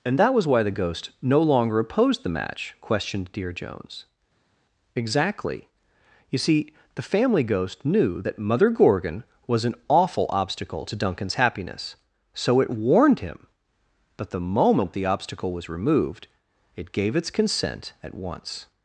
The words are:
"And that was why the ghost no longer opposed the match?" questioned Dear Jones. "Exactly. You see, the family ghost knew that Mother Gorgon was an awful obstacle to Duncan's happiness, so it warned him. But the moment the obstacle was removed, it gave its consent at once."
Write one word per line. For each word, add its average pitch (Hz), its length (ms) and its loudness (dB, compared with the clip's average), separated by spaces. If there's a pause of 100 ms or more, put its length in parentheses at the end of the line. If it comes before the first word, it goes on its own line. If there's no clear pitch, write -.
"And 127 140 0
that 226 160 4
was 208 140 2
why 120 160 4
the 101 80 0
ghost 90 400 -4 (100)
no 139 220 4
longer 120 360 2
opposed 214 460 0
the - 60 -4
match?" - 500 -6
questioned 98 540 -4
Dear 92 180 -6
Jones. - 540 -14 (880)
"Exactly. 117 760 -2 (600)
You 135 80 -2
see, 151 360 0 (220)
the 127 60 -8
family 202 420 2
ghost 95 420 -2
knew 135 360 2
that - 180 -6
Mother 123 320 2
Gorgon 95 540 2 (200)
was 117 180 0
an 120 120 -2 (120)
awful 156 420 2
obstacle 95 560 -4
to - 100 -8
Duncan's 98 400 -4
happiness, - 600 -2 (380)
so 127 260 2
it 127 120 0
warned 160 480 4
him. - 260 -10 (720)
But 107 140 -8
the 92 100 -4
moment 107 520 2
the 95 140 -4
obstacle 95 460 -4
was 85 160 -8
removed, 90 600 -2 (480)
it 87 160 -12
gave 110 240 -2
its 170 140 -4
consent - 720 -4
at - 140 -12
once." - 520 -12 (180)